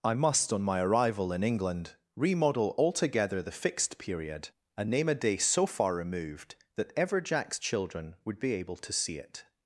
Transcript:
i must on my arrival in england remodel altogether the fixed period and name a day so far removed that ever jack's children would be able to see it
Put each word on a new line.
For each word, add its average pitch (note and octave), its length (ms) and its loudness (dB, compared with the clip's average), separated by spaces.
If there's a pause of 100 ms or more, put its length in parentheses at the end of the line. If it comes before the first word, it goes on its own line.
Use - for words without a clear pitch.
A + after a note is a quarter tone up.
i A2+ 120 2
must C#3+ 360 2
on G2+ 120 0
my F#2+ 180 2
arrival G2+ 500 4
in F2 120 0
england F#2 520 -2 (200)
remodel D3 600 2
altogether A2+ 680 2
the G2 80 -6
fixed - 480 -2
period D#2 500 -6 (260)
and G#2 160 -2
name D3 200 2
a D3 60 2
day G#2+ 200 2
so - 300 2
far G2 320 0
removed E2+ 600 -6 (200)
that - 200 -4
ever F#3 240 0
jack's D#3+ 400 -2
children E2+ 640 -4
would G#2 160 -6
be C3 140 -2
able F2+ 240 -4
to - 160 -10
see - 240 -4
it - 280 -14 (200)